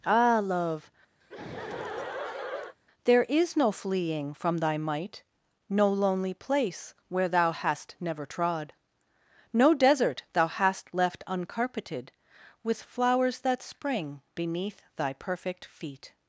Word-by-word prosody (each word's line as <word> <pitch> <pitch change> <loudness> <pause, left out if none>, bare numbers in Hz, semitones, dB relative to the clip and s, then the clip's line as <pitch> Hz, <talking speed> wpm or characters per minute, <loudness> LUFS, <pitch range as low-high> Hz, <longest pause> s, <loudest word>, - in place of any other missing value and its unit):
Ah, 230 +2 +6
Love, 170 -5 -2 2.2
there 245 0 +7
is 320 +4 +2
no 255 -8 +5
fleeing 165 -7 -3
from 170 +3 -1
thy 155 -2 0
might, 155 +5 -4 0.5
No 200 0 +4
lonely 190 -1 +1
place 255 -1 -2
where 185 0 +1
thou 170 -2 +4
hast 150 -2 -3
never 160 -4 -4
trod, 165 0 -2 0.8
No 275 +8 +7
desert 270 -1 +5
thou 165 -2 +5
hast 190 +1 0
left 180 -1 +1
uncarpeted 185 +7 -4 0.5
With 225 -1 -2
flowers 250 0 +1
that 255 -1 +1
spring 165 - -5
beneath 170 +4 -4 0.2
thy 135 - -1
perfect 180 +4 -6
feet. 140 -5 -13
185 Hz, 115 wpm, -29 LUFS, 165-240 Hz, 2.2 s, there